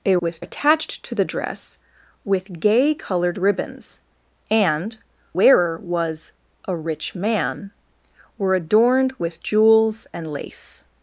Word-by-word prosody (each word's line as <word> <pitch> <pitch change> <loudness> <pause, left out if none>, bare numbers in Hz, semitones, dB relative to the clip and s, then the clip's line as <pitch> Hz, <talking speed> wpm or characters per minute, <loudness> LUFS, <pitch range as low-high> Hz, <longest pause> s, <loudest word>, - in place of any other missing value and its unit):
They 190 -2 +3
with 170 -2 -3
attached 305 +2 0
to - - -8
the - - +3
dress - - -1 0.5
with 190 -3 -3
gay 245 - +4
colored 180 -7 -2
ribbons, 200 +2 -1 0.5
and, 210 0 +1 0.3
wearer 170 -10 +4
was 165 -2 -3 0.4
a 185 - -1
rich 160 +2 -5
man, 205 0 -2 0.7
were 190 -2 +1
adorned 240 +9 +3
with 170 -8 -6
jewels 220 +1 +4
and 160 -2 -7
lace. 145 - -1
195 Hz, 120 wpm, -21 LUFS, 170-220 Hz, 0.7 s, gay